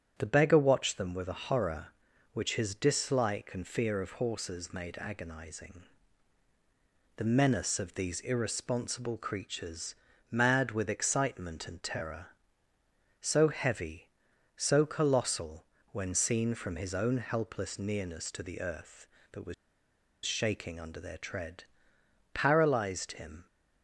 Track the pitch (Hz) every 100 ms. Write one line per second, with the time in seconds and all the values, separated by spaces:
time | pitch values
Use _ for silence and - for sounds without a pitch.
0 | _ _ 107 147 151 160 139 131 - -
1 | 92 90 92 90 - 135 92 78 82 _
2 | _ _ _ 117 104 - 107 98 143 -
3 | - 131 110 104 - 95 87 - 113 101
4 | 92 - 120 107 - 87 87 92 87 -
5 | 104 98 85 80 80 - 78 80 - _
6 | _ _ _ _ _ _ _ _ _ _
7 | _ - 110 120 139 107 - - 92 -
8 | 92 87 - 123 110 - - 123 120 -
9 | 120 113 - 101 - - 87 82 - -
10 | _ _ _ 117 123 131 123 110 101 104
11 | - 139 139 - 90 80 - 85 - -
12 | 80 80 87 _ _ _ _ _ _ _
13 | _ _ - 151 156 147 139 110 82 80
14 | _ _ _ _ _ - - 143 151 -
15 | 151 131 - - 80 78 _ _ _ -
16 | 92 90 - 113 113 113 104 85 92 92
17 | 113 127 110 117 110 - 95 - 101 104
18 | 92 80 - - 90 87 90 78 - -
19 | - _ _ - 95 82 _ _ _ _
20 | _ _ - - 110 101 - 82 80 85
21 | 87 85 - 98 82 90 - _ _ _
22 | _ _ _ - 139 156 156 127 101 90
23 | - - 78 80 - _ _ _